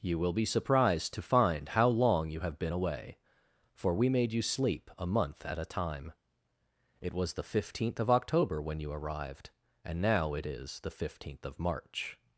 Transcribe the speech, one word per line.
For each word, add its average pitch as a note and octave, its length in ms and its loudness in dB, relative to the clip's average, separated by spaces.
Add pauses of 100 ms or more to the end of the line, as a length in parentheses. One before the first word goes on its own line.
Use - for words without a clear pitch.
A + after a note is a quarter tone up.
You E2+ 140 0
will F2 160 2
be G#2+ 120 2
surprised A2+ 680 2
to - 80 -6
find F2 480 4
how A2+ 180 4
long A2 440 4
you D#2+ 80 -6
have D#2 180 -4
been E2 160 -2
away, E2 460 -4 (580)
for F2+ 180 0
we A#2 160 4
made B2 220 2
you A#2 100 0
sleep A2+ 560 -2
a F2 80 -4
month F2 400 0
at D2+ 140 -4
a D#2+ 60 -4
time. D#2 480 -6 (880)
It F2+ 120 -4
was F2+ 200 0
the E2+ 100 -6
fifteenth - 560 -2
of A2 100 2
October B2 520 2
when D#2 180 -4
you D2 140 -4
arrived, D2+ 580 -6 (320)
and E2 180 -4
now F2+ 340 2
it D2+ 120 -4
is C2+ 340 -8
the F#2+ 100 -4
fifteenth - 540 -8
of C2+ 140 -8
March." - 600 -4 (180)